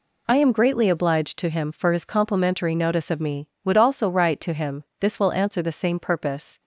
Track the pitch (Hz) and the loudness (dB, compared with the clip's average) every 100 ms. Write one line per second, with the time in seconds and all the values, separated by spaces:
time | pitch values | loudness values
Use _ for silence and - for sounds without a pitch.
0 | _ _ - 262 285 214 247 269 208 170 | _ _ 0 2 4 4 2 2 2 2
1 | 170 160 151 - 170 160 151 - 175 170 | 2 2 0 -4 -4 -2 -4 -2 0 0
2 | - 214 208 190 180 185 170 165 165 170 | -2 -2 0 2 0 0 -2 0 0 0
3 | - 151 151 143 147 _ 190 196 247 269 | -2 -4 -2 -6 -10 _ 0 4 4 2
4 | 196 180 170 156 - 156 147 139 - _ | -2 2 0 0 -4 -4 -4 -6 -12 _
5 | 202 - 196 - 202 - 165 - 180 175 | -2 0 0 0 -2 -2 -2 -2 -2 -2
6 | - 165 147 139 - - | -2 -2 -2 -4 -8 -10